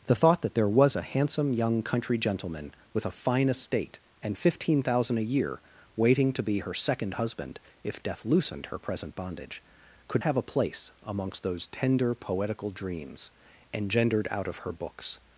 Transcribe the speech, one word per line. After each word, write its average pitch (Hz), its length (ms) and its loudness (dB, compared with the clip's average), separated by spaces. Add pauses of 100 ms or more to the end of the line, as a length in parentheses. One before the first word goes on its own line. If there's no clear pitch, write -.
The 120 100 4
thought 165 260 6
that 107 140 -4
there 107 140 4
was 131 260 6
a 87 80 -2
handsome 143 500 0
young 113 300 2
country 120 340 0
gentleman 87 560 -2 (180)
with - 140 -2
a 95 60 -2
fine 131 380 2
estate - 500 -2 (240)
and 104 120 -2
fifteen 160 460 2
thousand 123 380 2
a 110 40 0
year 110 380 -2 (340)
waiting 127 380 4
to 120 100 -2
be 104 160 0
her 90 140 -6
second 107 420 0
husband, 80 440 -4 (240)
if - 180 -6
death - 240 -8
loosened 110 420 2
her - 120 -8
present - 360 -6
bondage, 90 460 -8 (460)
could - 160 0
have 147 140 0
a 120 60 2
place - 480 -2 (140)
amongst 98 400 -4
those 90 240 -4
tender 127 480 2
poetical 101 560 -4
dreams 82 580 -6 (420)
engendered 107 600 2
out 98 160 -4
of 82 100 -8
her 87 140 -8
books. - 480 -8 (160)